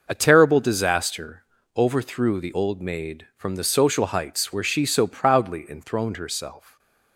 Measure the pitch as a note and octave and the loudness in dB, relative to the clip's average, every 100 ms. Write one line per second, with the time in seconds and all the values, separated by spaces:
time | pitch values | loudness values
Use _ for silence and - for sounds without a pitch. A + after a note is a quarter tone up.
0 | - G#2+ - D#3 D3+ C#3+ B2+ G2 F#2+ F2 | -8 0 6 8 8 4 2 0 0 0
1 | - - D#2 E2+ _ _ _ - B2 C3+ | -2 -8 -14 -18 _ _ _ 0 0 0
2 | A#2 - A#2+ G2 F2 F2+ G2 G2 F#2 E2+ | -4 -2 -2 0 -4 -4 -4 -4 -6 -6
3 | D#2+ D#2+ - _ G2 F#2 F2 - C#3 - | -8 -12 -18 _ -6 -4 -2 2 2 2
4 | G2+ F#2+ D2 - - G2+ F#2+ - C#3+ - | -2 -2 -4 -8 -6 -4 -4 -2 0 0
5 | G#2+ - C3+ C3 G2 E2+ D2 D2 - A2 | 0 2 4 4 2 -8 -10 -16 -6 -4
6 | A2+ F#2 E2 - C#2+ - _ _ _ _ | -4 -6 -8 -8 -10 -14 _ _ _ _
7 | _ | _